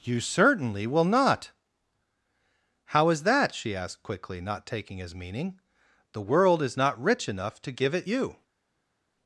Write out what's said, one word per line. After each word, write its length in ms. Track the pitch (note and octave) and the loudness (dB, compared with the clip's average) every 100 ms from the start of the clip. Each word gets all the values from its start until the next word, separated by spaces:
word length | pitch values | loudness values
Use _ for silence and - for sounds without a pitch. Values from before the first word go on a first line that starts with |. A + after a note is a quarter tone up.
"You 160 | - A#2+ | -2 -2
certainly 680 | - - A#3+ B3 B2 G2+ A2 | -2 4 4 4 -2 -4 0
will 180 | D#3 | 2
not." 460 | E3+ A#3+ B3+ C#3 - _ _ _ _ _ _ _ _ _ _ _ _ _ | 4 4 4 2 -2 _ _ _ _ _ _ _ _ _ _ _ _ _
"How 240 | - D3+ E3 | 0 2 4
is 120 | D#3+ | 2
that?" 320 | E3+ C#4 A#3 | 2 2 0
she 220 | - A#2 | -2 -6
asked 260 | F#2+ F2+ - | -6 -8 -10
quickly, 400 | - G2 - F2+ | -10 -10 -8 -8
not 240 | F#2 G#2 | -6 -6
taking 320 | - A2+ - F#2+ | -6 -8 -8 -12
his 160 | F2+ | -12
meaning, 460 | F2+ F2+ G#2+ F#3+ F#3 _ _ _ _ _ | -12 -10 -8 -8 -10 _ _ _ _ _
"The 80 | A2 | -12
world 400 | G2+ D3+ F#3+ E3+ | 0 4 4 4
is 120 | C3+ | 0
not 240 | C3 C3+ A#2+ | 2 0 2
rich 300 | D3+ B3 - | -2 -2 -2
enough 320 | F#2+ G2+ - | -4 -6 -8
to 100 | - | -14
give 220 | A#2+ C3+ | -2 0
it 160 | F3 E3+ | 0 -4
you." 300 | B3 D#3+ - _ _ _ _ _ _ _ _ | -4 -4 -8 _ _ _ _ _ _ _ _